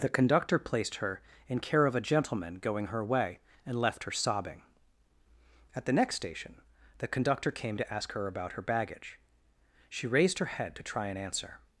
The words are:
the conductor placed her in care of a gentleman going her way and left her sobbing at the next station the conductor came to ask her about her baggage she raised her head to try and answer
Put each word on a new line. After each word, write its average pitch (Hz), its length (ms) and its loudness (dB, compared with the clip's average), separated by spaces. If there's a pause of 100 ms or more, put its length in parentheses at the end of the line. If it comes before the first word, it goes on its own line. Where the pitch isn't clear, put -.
the - 80 0
conductor 147 480 4
placed - 380 -2
her 95 260 -4 (260)
in 123 120 -2
care 151 260 4
of 127 100 2
a 123 60 4
gentleman 107 540 0
going 104 320 0
her 110 180 -2
way 110 320 0 (300)
and 120 120 -2
left 117 260 2
her - 60 -6
sobbing 98 520 -2 (1120)
at 123 100 -6
the 127 80 2
next 214 220 2
station - 460 -8 (360)
the 120 100 -4
conductor 135 440 2
came 107 260 -6
to 113 160 -4
ask 107 200 -4
her 104 120 -2
about 92 280 -4
her 98 100 -8
baggage - 560 -2 (720)
she - 180 -6
raised 156 320 4
her - 180 -2
head 101 180 -4
to - 80 -14
try 107 220 -4
and 95 140 -4
answer 95 420 -8 (200)